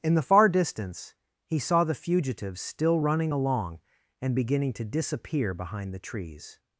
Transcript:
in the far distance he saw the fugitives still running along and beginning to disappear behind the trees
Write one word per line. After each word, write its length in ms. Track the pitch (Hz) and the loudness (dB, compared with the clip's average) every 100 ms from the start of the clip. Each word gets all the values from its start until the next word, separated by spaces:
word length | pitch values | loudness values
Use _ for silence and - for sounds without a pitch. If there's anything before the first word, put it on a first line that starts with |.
in 120 | 160 | 4
the 60 | 165 | 2
far 280 | - 196 214 | 6 8 8
distance 640 | 180 175 - 98 90 - _ _ _ _ | 4 0 -4 -8 -8 -16 _ _ _ _
he 140 | 156 | -4
saw 240 | - 175 | 2 2
the 100 | 160 | 2
fugitives 680 | 147 - 180 131 120 98 92 | -2 0 0 0 -4 -6 -8
still 380 | - - 160 165 | -12 -2 0 2
running 360 | 151 160 160 | 2 0 0
along 480 | 143 135 127 87 82 _ _ _ _ | 0 0 0 -2 -8 _ _ _ _
and 160 | 131 127 | -2 0
beginning 380 | 117 139 139 | 0 0 0
to 100 | - | -4
disappear 720 | 110 147 156 135 - 151 104 | -4 -4 -4 -6 -4 -2 -2
behind 400 | 87 87 101 98 | -2 -6 -6 -6
the 60 | 95 | -8
trees 600 | - 113 85 76 - - _ | -8 -8 -8 -12 -18 -20 _